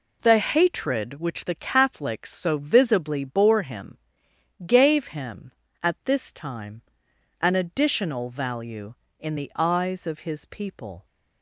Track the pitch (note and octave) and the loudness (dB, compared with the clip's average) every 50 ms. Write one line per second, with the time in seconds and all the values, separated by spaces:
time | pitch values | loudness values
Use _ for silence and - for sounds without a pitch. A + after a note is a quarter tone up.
0 | _ _ _ _ - A3+ A3+ G#3+ G3+ - - D4+ F4+ F4 - - - D3+ C3 A2+ | _ _ _ _ 4 6 6 6 4 2 4 4 4 4 2 -2 -2 -2 0 0
1 | G#2 B2 C#3 D3 E3 E3+ - - - - E3+ _ - - - C4 C4+ C4 - - | -2 -4 -6 -6 -6 -4 -4 -4 -4 -4 -6 _ -8 0 2 2 2 2 0 -6
2 | D3+ B2+ A2+ - - - - - - F3 D#3 D3 C#3+ D3 F3+ B3 C4+ A3+ A3+ F3+ | -4 -4 -4 -6 -8 -14 -12 -4 -2 -2 -2 -2 -2 6 6 6 6 6 2 0
3 | D3 D#3 D3+ C#3+ C#3 C3 _ G3 G3+ G#3+ A3 G#3+ F3 B2+ B2 G2 F#2+ - - _ | 2 -2 -4 -4 -4 -2 _ 4 4 4 4 2 0 -4 -8 -10 -10 -12 -18 _
4 | _ _ _ _ _ _ _ _ _ _ _ _ F3+ E3 A#3+ B3 C4+ D4 D4+ D4 | _ _ _ _ _ _ _ _ _ _ _ _ -2 4 6 6 6 6 4 2
5 | - - - D3+ C3 A#2+ G#2 G#2+ - B2+ _ _ _ _ _ _ - F3 E3 _ | -2 -4 -8 -8 -8 -8 -8 -12 -14 -20 _ _ _ _ _ _ -2 -2 -2 _
6 | _ - C4+ C4+ - - _ - - C#3+ B2 A2+ G#2 G#2 G#2+ A#2 _ _ _ _ | _ -2 -2 -2 -2 -8 _ -10 -10 -8 -8 -8 -8 -10 -12 -14 _ _ _ _
7 | _ _ _ _ _ _ _ _ - F3+ F#3 F#3 F3+ E3+ _ - D4 D4 - - | _ _ _ _ _ _ _ _ 0 2 2 2 -2 -2 _ 0 2 2 2 0
8 | G3+ E3 C#3+ B2 B2 B2 A#2+ C3+ C3+ B2+ B2 A#2 A#2 A#2 A2+ G#2+ G#2 G#2 A#2+ _ | -2 -2 -2 -4 -4 -6 -4 -4 -4 -4 -4 -4 -6 -8 -8 -8 -10 -10 -14 _
9 | _ _ _ _ - D#3 D#3 D3 C#3+ - _ - D#3+ E3+ F3 F3 F3+ F#3 F#3 F3+ | _ _ _ _ -6 -4 -4 -4 -6 -8 _ -2 0 2 2 0 0 -2 -4 -6
10 | - E3+ D#3 - - E3 D#3 D3 - _ - - G#3 G3 _ - B2+ G#2 F2+ F2 | -6 -8 -8 -6 -6 -6 -6 -6 -8 _ -10 -8 -8 -8 _ -10 -12 -12 -12 -14
11 | _ _ _ _ _ _ _ _ | _ _ _ _ _ _ _ _